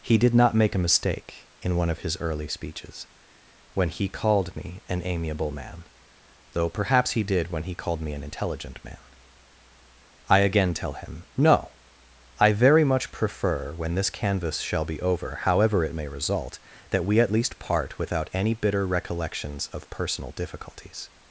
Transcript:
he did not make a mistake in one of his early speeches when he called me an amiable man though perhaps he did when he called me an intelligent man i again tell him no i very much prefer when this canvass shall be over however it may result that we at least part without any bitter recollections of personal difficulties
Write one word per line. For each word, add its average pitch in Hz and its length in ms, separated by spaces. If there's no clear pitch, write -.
he 117 140
did 117 160
not 120 220
make 110 180
a 90 120
mistake - 640
in 90 140
one 85 160
of 82 80
his - 180
early 78 300
speeches - 580
when 90 140
he 98 200
called 101 460
me 85 340
an 90 140
amiable 80 480
man 73 360
though 85 160
perhaps 123 420
he 113 100
did 92 280
when 80 160
he 87 100
called 85 260
me 78 120
an 71 100
intelligent 76 600
man - 140
i 98 120
again 98 340
tell 78 200
him 73 340
no 131 360
i 107 120
very 131 320
much 131 280
prefer 80 640
when 82 180
this 95 160
canvass 92 520
shall 80 240
be 80 160
over 80 420
however 98 400
it 73 100
may 76 140
result 69 500
that 87 160
we 104 140
at 117 120
least 113 280
part - 400
without 82 340
any 104 220
bitter 101 320
recollections 85 800
of - 240
personal 76 400
difficulties - 800